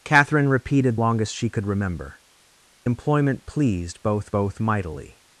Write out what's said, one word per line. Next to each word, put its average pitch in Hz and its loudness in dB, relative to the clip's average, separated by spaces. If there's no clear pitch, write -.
Catherine 143 4
repeated 131 2
longest 113 0
she 117 -4
could 104 -4
remember. 92 -4
Employment 139 0
pleased 92 -2
both 104 -2
both 101 -2
mightily. 98 -4